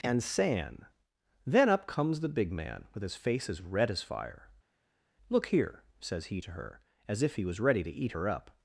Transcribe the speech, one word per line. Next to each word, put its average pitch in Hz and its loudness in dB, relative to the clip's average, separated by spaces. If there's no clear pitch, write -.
And 120 4
san' 98 0
then 233 6
up 196 4
comes 156 0
the 160 -2
big 113 0
man 76 -6
with 104 -8
his 92 -6
face 123 -2
as 92 -6
red 95 2
as 92 -4
fire. - -10
'Look' 240 2
here!' 123 0
says - -6
he 95 -4
to 90 -14
her, 67 -12
as 107 -2
if 147 0
he 98 -2
was 90 -2
ready 113 4
to 82 -6
eat 120 -4
her 82 -2
up. - -4